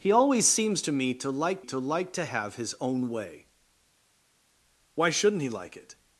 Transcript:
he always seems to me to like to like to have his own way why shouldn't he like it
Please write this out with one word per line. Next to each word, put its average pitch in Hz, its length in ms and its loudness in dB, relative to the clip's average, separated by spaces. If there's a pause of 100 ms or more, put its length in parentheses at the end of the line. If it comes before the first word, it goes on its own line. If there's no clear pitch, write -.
he 190 100 2
always 240 360 6
seems 214 340 2
to 160 120 -2
me 131 200 0
to 127 180 -4
like 165 320 -2
to - 180 -8
like 160 340 -4
to 175 120 -4
have 110 300 -6
his 113 260 -8
own 127 260 -2
way 101 380 -10 (1500)
why 165 160 2
shouldn't 208 320 2
he 131 60 -2
like 92 260 -10
it - 220 -20 (220)